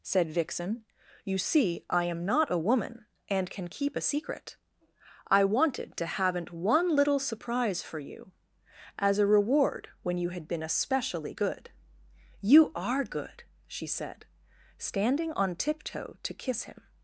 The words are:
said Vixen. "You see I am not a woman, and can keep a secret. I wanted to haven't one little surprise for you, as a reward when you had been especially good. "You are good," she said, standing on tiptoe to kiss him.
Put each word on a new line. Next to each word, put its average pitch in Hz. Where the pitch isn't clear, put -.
said 170
Vixen. 175
"You 190
see 185
I 175
am 170
not 262
a 180
woman, 190
and 190
can 175
keep 277
a -
secret. -
I 202
wanted 247
to 165
haven't 175
one 269
little 285
surprise 233
for -
you, 135
as 202
a 208
reward 208
when 180
you 175
had 170
been 160
especially 160
good. -
"You 277
are 233
good," -
she -
said, -
standing 277
on 190
tiptoe -
to -
kiss -
him. -